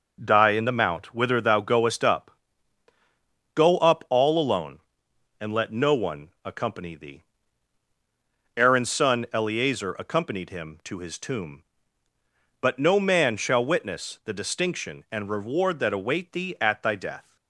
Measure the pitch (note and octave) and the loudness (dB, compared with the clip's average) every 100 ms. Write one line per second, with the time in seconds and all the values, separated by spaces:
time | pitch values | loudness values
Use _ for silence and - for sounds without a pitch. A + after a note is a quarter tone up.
0 | _ - A2 G#2+ G#2+ G#2+ A#2 A#2+ G#2 E2 | _ -14 4 6 6 4 0 0 0 0
1 | - A#2 A#2+ B2 A2 G#2+ G2+ A#2+ A2+ - | -8 -2 0 2 4 2 4 2 2 2
2 | B2 E2 _ _ _ _ _ _ _ _ | 2 0 _ _ _ _ _ _ _ _
3 | _ _ _ _ _ - D#3+ F3+ E3 D#3+ | _ _ _ _ _ 4 4 6 4 4
4 | - B2 C#3 E3 C#3 F#2+ D2 C#2 _ _ | 2 2 4 2 2 0 -2 -14 _ _
5 | _ _ _ _ G#2+ A2 A2 A2+ C#3+ C#3+ | _ _ _ _ -4 -2 -2 0 2 2
6 | F#2 D2 D2+ _ G2 - A#2 G2 F2+ D#2 | 0 -6 -14 _ -14 -6 -6 -6 -14 -14
7 | C#2+ D2 _ _ _ _ _ _ _ _ | -18 -20 _ _ _ _ _ _ _ _
8 | _ _ _ _ _ - B2 B2+ A#2+ - | _ _ _ _ _ 2 4 4 0 0
9 | C#3+ A#2+ A#2 A2 A2 A2 C3+ A2+ G2 F2+ | 2 2 -2 -2 -2 0 -2 -2 -6 -8
10 | F#2+ E3 F3 G2 F2 F2+ D#2+ D#2+ - F#2 | -4 -4 -2 -8 -8 -10 -12 -14 -14 -10
11 | F2 - - B2+ D#2+ C#2+ _ _ _ _ | -10 -12 -8 -8 -8 -14 _ _ _ _
12 | _ _ _ _ _ _ B2 C3 D3+ G3+ | _ _ _ _ _ _ -4 2 2 2
13 | F#3+ F3+ C3+ G#2+ - B2 B2 F3 G#2 D#2+ | 2 2 2 0 0 0 0 -2 -4 -10
14 | - - - G2 G2 - F3+ - - C#2+ | -12 -14 -12 -8 -8 -4 -4 -4 -10 -14
15 | - A2 G2+ G#2 G#2+ D3+ F#3 D#3 A#2 G2+ | -10 -8 -6 -6 -4 -2 -2 0 -2 0
16 | G2+ D#3+ F#3 F3+ F#3 - A2 G#2 A2+ G#2 | -2 -4 -4 -8 -8 -2 0 0 -4 -4
17 | E2+ C#2+ _ _ | -8 -10 _ _